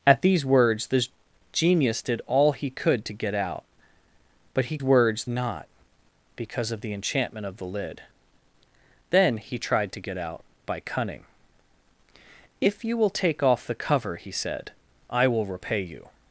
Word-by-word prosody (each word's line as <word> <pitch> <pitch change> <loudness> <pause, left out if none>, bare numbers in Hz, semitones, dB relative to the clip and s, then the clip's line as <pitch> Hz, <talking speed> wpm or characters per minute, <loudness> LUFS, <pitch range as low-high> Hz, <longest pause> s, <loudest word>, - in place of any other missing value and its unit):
At 140 -1 +8
these 185 -4 +4
words 120 -5 +4
the 130 -2 +2 0.4
genius 160 -9 +3
did 120 -2 -2
all 145 +3 +5
he 140 +1 -5
could 125 -3 0
to - - -6
get 105 0 -3
out, 100 - -3 0.9
but 130 - +1
he 155 +3 -5
words 120 -5 +4
not, 125 0 -4 0.7
because 115 -1 -4
of 110 -2 -6
the 110 -3 -5
enchantment 110 +1 -2
of 100 +2 -8
the 95 - -8
lid. 100 +3 -7 1.1
Then 180 - +5
he 120 +3 -7
tried 105 -3 0
to - - -8
get 95 -2 -7
out 85 -2 -7 0.2
by - - -4
cunning. - - -5 1.3
"If 205 +3 +1
you 230 +1 -1
will 220 -3 +3
take 165 -6 0
off 130 -3 +4
the - - -3
cover," - - -1
he - - -13
said, - - -4 0.4
"I 125 +2 +4
will 115 -4 +1
repay 95 +2 -3
you." 85 -3 -12
120 Hz, 160 wpm, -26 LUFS, 105-140 Hz, 1.3 s, At